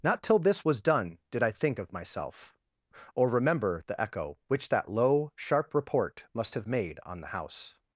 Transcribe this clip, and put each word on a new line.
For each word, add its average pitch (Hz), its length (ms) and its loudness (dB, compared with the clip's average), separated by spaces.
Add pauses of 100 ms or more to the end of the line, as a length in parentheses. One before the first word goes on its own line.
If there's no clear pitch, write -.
Not 185 200 2
till 220 160 4
this 196 260 2
was 139 160 2
done 101 380 2 (100)
did 120 140 0
I 113 80 2
think 135 280 0
of 101 140 -8
myself, - 680 -10 (600)
or 127 100 4
remember 120 600 2
the - 140 -6
echo 80 460 -4
which - 220 -2
that 113 200 0
low, 135 460 2
sharp - 380 -2
report 139 640 -2
must 113 180 -4
have 107 140 -6
made 104 400 -4
on 90 160 -12
the 71 100 -12
house. - 480 -10 (140)